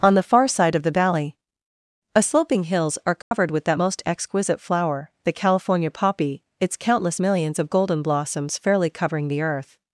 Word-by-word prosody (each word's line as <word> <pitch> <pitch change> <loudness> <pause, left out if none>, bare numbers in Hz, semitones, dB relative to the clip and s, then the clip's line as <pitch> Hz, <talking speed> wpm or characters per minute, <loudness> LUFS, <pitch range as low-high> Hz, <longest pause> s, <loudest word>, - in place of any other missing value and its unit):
On 195 0 +8
the 190 - +4
far 240 +7 +5
side 175 -10 +3
of 165 - +1
the 165 - 0
valley 160 -3 +1 0.8
a 215 - +7
sloping 300 - +2
hills 165 -4 -1
are 175 - +1
covered 185 -3 -2
with 155 -1 -2
that 160 -2 +1
most 185 +4 -1
exquisite 195 +4 -2
flower, 160 -5 -2
the 170 - +1
California 185 -3 +1
poppy, 165 -9 -2 0.2
its 185 0 -1
countless 190 -8 0
millions 180 -5 0
of 160 -2 -2
golden 190 -5 +1
blossoms 145 0 -2
fairly 195 -5 +1
covering 160 -3 -3
the 145 +1 -2
earth. 145 -4 -4
175 Hz, 180 wpm, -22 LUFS, 155-190 Hz, 0.8 s, On